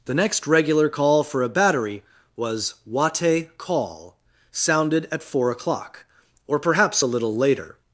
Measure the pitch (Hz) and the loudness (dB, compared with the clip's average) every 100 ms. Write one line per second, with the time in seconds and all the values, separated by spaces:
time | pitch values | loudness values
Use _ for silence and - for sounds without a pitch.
0 | - 135 202 - 139 160 151 156 151 - | -2 -2 0 -2 2 2 4 2 2 2
1 | 147 151 143 135 123 113 196 147 107 101 | 4 4 2 -2 -2 2 2 2 -2 -8
2 | _ _ _ - 117 113 - - - 123 | _ _ _ -6 -4 -4 -6 -10 -6 0
3 | 156 156 170 165 160 - - 165 101 80 | 0 0 0 0 -4 -16 -4 -4 -4 -10
4 | 87 _ _ _ _ - - 156 156 160 | -20 _ _ _ _ -4 0 2 2 0
5 | 160 160 - 139 123 117 - 143 - - | -2 -10 -4 -2 0 -2 -4 -4 -6 -20
6 | - _ _ _ - 143 170 160 202 - | -20 _ _ _ -4 -2 2 2 2 2
7 | 131 120 113 110 139 120 80 - _ | 0 0 -2 2 2 0 -4 -20 _